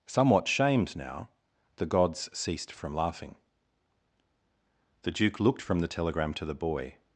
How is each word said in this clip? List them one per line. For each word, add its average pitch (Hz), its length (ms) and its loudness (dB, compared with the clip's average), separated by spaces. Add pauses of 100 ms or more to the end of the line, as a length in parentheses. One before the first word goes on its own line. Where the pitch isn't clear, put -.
Somewhat 127 420 4
shamed 135 500 2
now, 69 340 -10 (460)
the 90 100 -4
gods 87 480 2
ceased - 380 -6
from 76 240 -10
laughing. 80 420 -4 (1700)
The - 80 -2
Duke 104 280 0
looked 104 240 2
from 90 160 0
the 85 100 0
telegram 78 460 -2
to - 100 -8
the 76 100 -6
boy. 73 420 -6 (180)